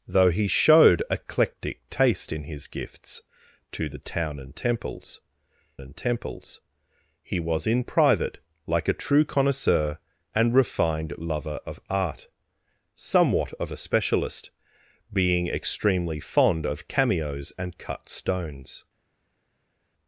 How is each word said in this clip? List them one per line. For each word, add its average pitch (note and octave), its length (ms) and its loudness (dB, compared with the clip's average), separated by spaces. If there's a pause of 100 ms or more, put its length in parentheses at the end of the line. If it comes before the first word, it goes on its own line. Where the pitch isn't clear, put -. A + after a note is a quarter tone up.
Though F#2 240 6
he G2+ 160 2
showed C#3 640 6
eclectic - 760 -2
taste - 440 0
in D2+ 100 -4
his D2 240 -8
gifts - 540 -6 (500)
to D#2+ 160 -4
the C#2+ 120 -8
town D2+ 400 -4
and C2+ 160 -12
temples - 680 -4 (580)
and C2+ 160 -12
temples, - 640 -6 (600)
he - 180 -2
was D#2+ 260 0
in A#2+ 180 2
private, A#2+ 560 2 (260)
like E2 220 0
a F#2 60 0
true D3 300 2
connoisseur F2 760 0 (360)
and A#2 200 2
refined D#2+ 640 2
lover D2+ 480 -4
of D2+ 140 -8 (100)
art, F#2+ 380 -4 (680)
somewhat A#2 600 2
of D#2 180 -6
a D2+ 40 -4
specialist, - 760 -2 (640)
being F2+ 360 2
extremely E2+ 720 -2
fond F2 460 2
of D2 220 -6
cameos D#2 720 -2
and F#2 200 -8
cut - 300 -10
stones. D#2 760 -6 (1200)